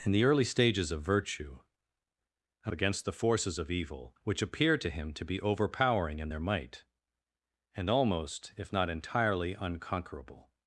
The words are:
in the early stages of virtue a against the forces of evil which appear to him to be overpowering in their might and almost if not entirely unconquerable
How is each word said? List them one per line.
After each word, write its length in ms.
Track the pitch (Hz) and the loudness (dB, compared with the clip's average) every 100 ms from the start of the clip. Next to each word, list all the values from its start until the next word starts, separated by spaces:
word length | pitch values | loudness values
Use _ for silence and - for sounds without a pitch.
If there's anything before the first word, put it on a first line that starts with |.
in 80 | 101 | 4
the 120 | 101 | 6
early 200 | 123 147 | 6 6
stages 480 | 120 - 120 98 80 | 4 4 4 4 0
of 120 | 80 | -2
virtue 560 | 76 101 - - 71 64 _ _ _ _ _ _ _ _ _ _ | 2 2 2 -8 -10 -14 _ _ _ _ _ _ _ _ _ _
a 60 | 107 | -6
against 340 | 85 98 98 - | 0 0 0 -6
the 60 | |
forces 480 | - 113 110 98 85 | 0 0 2 0 -4
of 100 | 78 | -4
evil 460 | 90 80 69 62 _ | -4 -4 -10 -14 _
which 180 | - 98 | -4 -2
appear 360 | 101 - 156 156 | -2 0 2 2
to 120 | - | -2
him 240 | 78 76 | -4 -8
to 100 | 78 | -8
be 160 | 82 92 | -6 -2
overpowering 760 | 101 101 101 - 131 110 80 76 | -2 0 0 2 4 4 0 -2
in 120 | 78 | -4
their 120 | 78 | -4
might 440 | 87 98 62 - _ _ _ _ _ _ _ _ _ - | -2 -2 -4 -18 _ _ _ _ _ _ _ _ _ -4
and 140 | 92 | 2
almost 640 | 127 123 85 73 - - - | 4 4 2 -2 -10 -12 -12
if 160 | 95 | -4
not 160 | 98 87 | 0 0
entirely 680 | 80 - 120 110 92 87 | -2 -2 0 2 2 -2
unconquerable 960 | 95 95 85 - 92 87 73 65 62 _ _ | -4 -4 -6 -4 -6 -4 -12 -14 -20 _ _